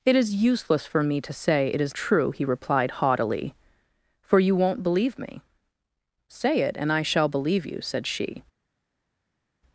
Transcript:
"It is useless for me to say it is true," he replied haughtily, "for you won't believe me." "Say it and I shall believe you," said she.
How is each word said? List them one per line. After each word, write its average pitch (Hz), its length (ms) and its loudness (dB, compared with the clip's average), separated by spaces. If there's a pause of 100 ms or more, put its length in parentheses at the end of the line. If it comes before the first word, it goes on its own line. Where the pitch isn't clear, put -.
"It 262 100 6
is 226 180 2
useless 208 520 2
for 151 180 0
me 147 180 0
to - 120 -12
say 143 340 2
it 143 140 0
is 143 140 -2
true," 139 360 0
he 139 140 -4
replied 127 480 0
haughtily, 117 600 0 (680)
"for 196 200 4
you 190 160 2
won't 185 260 0
believe 185 360 0
me." - 220 -12 (880)
"Say 262 320 0
it 131 160 -2
and 151 160 0
I 156 100 2
shall 151 260 2
believe 147 360 0
you," - 160 -8
said - 260 -6
she. - 360 -8 (1300)